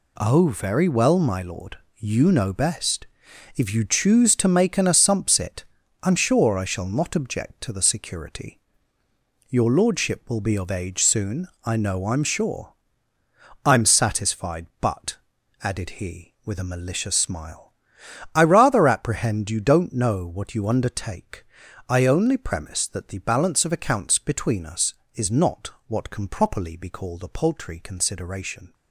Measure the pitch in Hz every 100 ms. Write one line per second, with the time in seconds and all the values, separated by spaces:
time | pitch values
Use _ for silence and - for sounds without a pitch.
0 | _ - 107 147 180 104 95 113 185 120
1 | 123 185 139 92 87 85 92 - _ _
2 | 107 110 170 160 98 95 151 156 - -
3 | - _ - - - - 101 110 104 -
4 | 190 233 240 - 190 180 185 - 185 170
5 | - 196 151 - 92 - - _ _ _
6 | 180 175 - 254 131 95 95 - 95 110
7 | 170 175 131 - - - - 95 - 113
8 | - 87 73 - - _ _ _ _ _
9 | _ _ _ _ _ 123 117 139 233 175
10 | - 104 - 113 107 104 92 95 92 92
11 | - 113 98 131 180 _ - 113 101 92
12 | 98 131 151 - 214 - - _ _ _
13 | _ _ _ _ - - 147 127 107 -
14 | 113 - - - 92 82 82 _ 107 -
15 | - - _ _ _ _ 101 92 87 -
16 | 95 87 - _ - 95 90 87 87 87
17 | 101 - - 87 78 73 _ _ _ _
18 | - - - 156 160 196 269 254 147 110
19 | - 104 113 107 101 110 104 160 180 123
20 | 120 95 87 87 101 113 101 127 123 -
21 | - 92 _ - _ _ - - - 127
22 | 127 151 233 269 - 82 - - - 101
23 | - 98 - 120 180 156 165 170 - 113
24 | - - - 143 - 104 80 87 - -
25 | _ - 95 120 160 - - - _ 110
26 | - - 98 - 214 - 85 82 90 -
27 | 92 87 90 - 165 156 - 85 - 92
28 | - 92 90 98 92 - 87 _ _